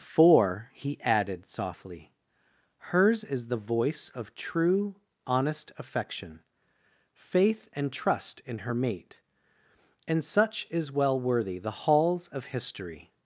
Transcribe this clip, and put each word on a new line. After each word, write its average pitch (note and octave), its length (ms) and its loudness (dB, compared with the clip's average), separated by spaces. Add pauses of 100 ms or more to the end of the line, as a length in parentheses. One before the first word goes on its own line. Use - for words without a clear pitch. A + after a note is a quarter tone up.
For," A#2 720 4
he - 280 -8
added G2 440 0
softly, F2+ 640 -10 (800)
"hers G#3 340 4
is B2 260 -4
the A2 180 -4
voice A#2 420 0
of A#2 240 -10
true, F#3+ 640 0 (320)
honest C3 500 0
affection, F2+ 640 -8 (720)
faith G#3+ 600 0
and C#3+ 200 -2
trust - 540 -2
in A2 180 -8
her A#2 80 -2
mate, A#2 480 -4 (840)
and D#3+ 180 0
such - 460 2
is D#3+ 200 -4
well C3+ 280 2
worthy A#2+ 400 0
the G#2+ 260 -8
halls E3 440 4
of C3+ 160 -8
history!" F2 680 -8 (140)